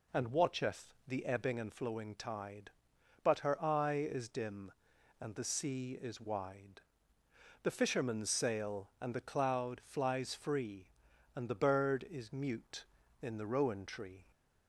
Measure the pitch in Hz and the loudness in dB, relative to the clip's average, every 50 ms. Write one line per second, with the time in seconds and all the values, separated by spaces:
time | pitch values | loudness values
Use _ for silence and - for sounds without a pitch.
0 | _ _ - 151 123 113 127 160 175 - - - - 107 - - - - - _ | _ _ 0 0 0 2 6 6 6 6 4 0 0 0 0 -2 -14 -20 -20 _
1 | _ - 127 135 - - 123 117 107 131 123 117 113 104 - - 135 120 110 113 | _ -4 -4 -2 0 0 0 2 2 0 0 0 -4 -6 -6 -4 -4 -4 -2 -4
2 | 110 107 104 - - 120 113 104 101 101 101 104 101 - - _ _ _ _ _ | -6 -8 -10 -8 -6 -6 -4 -4 -6 -8 -10 -12 -16 -18 -20 _ _ _ _ _
3 | _ _ - - _ 170 151 - - 143 143 - 170 156 156 151 147 147 147 147 | _ _ -20 2 _ 6 6 6 4 0 0 2 2 2 2 4 2 2 2 0
4 | 147 151 - 131 117 110 - 131 110 107 101 101 98 92 - _ _ _ _ _ | 0 0 -2 -4 -6 -4 -4 -4 -4 -2 -4 -8 -10 -12 -14 _ _ _ _ _
5 | - - - _ - 113 98 120 123 - - - - 143 131 131 131 127 131 - | -20 -20 -14 _ -10 -8 -6 -4 -4 -2 -2 -2 -2 -2 -2 -2 -4 -4 -6 -6
6 | - 120 107 - 117 104 107 101 95 92 95 98 98 98 95 - _ _ _ _ | -6 -8 -8 -6 -4 -2 -2 -2 -2 -4 -10 -14 -16 -18 -20 -20 _ _ _ _
7 | _ _ _ _ _ _ _ - - - - - - 170 - - 247 - - 190 | _ _ _ _ _ _ _ -20 -20 -20 -20 -4 -4 -4 2 2 0 2 2 2
8 | 139 123 113 110 107 - - - 139 123 113 107 107 104 104 101 98 - _ _ | 2 2 0 0 0 0 0 2 2 2 2 0 -2 -2 -4 -6 -6 -10 _ _
9 | - 123 113 123 - - - 147 135 131 127 127 123 123 123 - - - - 151 | -6 -4 -4 -4 -6 -2 0 2 2 4 2 2 0 -2 -6 -10 -12 -6 -2 2
10 | 135 131 127 131 127 - - - - 156 147 139 123 107 101 95 92 - _ _ | 2 2 2 2 -2 -4 -6 -6 -2 0 0 0 0 -2 -8 -10 -14 -20 _ _
11 | _ - - - - _ _ 143 123 117 123 - 151 139 139 135 139 139 135 127 | _ -20 -20 -20 -20 _ _ -6 -2 -2 2 4 6 6 8 6 6 4 2 0
12 | - - 131 131 113 - - 135 143 139 113 113 - _ - - - _ - _ | 0 -6 -8 -8 -8 -6 -6 -2 0 0 -2 -2 -4 _ -14 -14 -14 _ -20 _
13 | _ _ - _ - 123 110 107 107 104 120 139 147 127 104 98 95 - - - | _ _ -14 _ -6 -4 -4 -2 -2 0 2 4 4 4 2 -2 -6 -8 -8 -8
14 | 107 92 92 92 - - _ _ _ _ _ _ _ | -8 -10 -12 -16 -20 -20 _ _ _ _ _ _ _